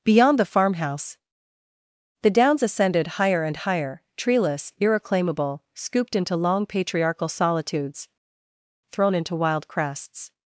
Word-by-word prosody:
Beyond 240 +5 +7
the 215 - +4
farmhouse 170 -7 -1 1.1
the 215 - +6
downs 265 +7 +5
ascended 185 -7 +1
higher 190 -4 +2
and 155 -1 -4
higher, 160 -9 -3
treeless, 235 - 0
irreclaimable, 180 -9 0
scooped 245 - -3
into 180 -3 0
long 180 +4 0
patriarchal 165 -4 -2
solitudes, 155 -4 -2 0.8
thrown 200 -2 +2
into 170 0 -2
wild 160 -2 -1
crests. 145 -4 -6
180 Hz, 115 wpm, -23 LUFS, 160-205 Hz, 1.1 s, Beyond